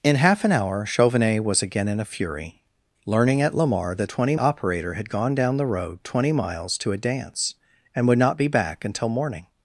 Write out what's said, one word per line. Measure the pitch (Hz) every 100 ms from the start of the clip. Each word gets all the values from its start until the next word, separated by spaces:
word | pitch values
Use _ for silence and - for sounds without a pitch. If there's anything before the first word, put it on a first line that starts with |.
In | 147
half | 143 175 202
an | 214
hour | 151 95 98
Chauvenet | 104 - 120 120 110 110
was | 110 95
again | 98 107 101
in | 104
a |
fury, | 104 - 90 73 80 _ _ _ _ _
learning | - 110 123 139
at | 147
Lamar | - 160 95 87
that | 92 101
twenty | - 123 156
operator | 135 143 95 87 85
had | 87 107
gone | 104 120
down | 139 127 139
the | 135
road | 92 87 85
twenty | - 127 139
miles | 151 90 85 92 -
to | -
a | 98
dance | 120 131 - - - - _ _ _
and | 131 123
would | 123
not | 127 151
be | 147
back | 135 85 76
until | 104 - 117
morning. | 117 147 87 87 _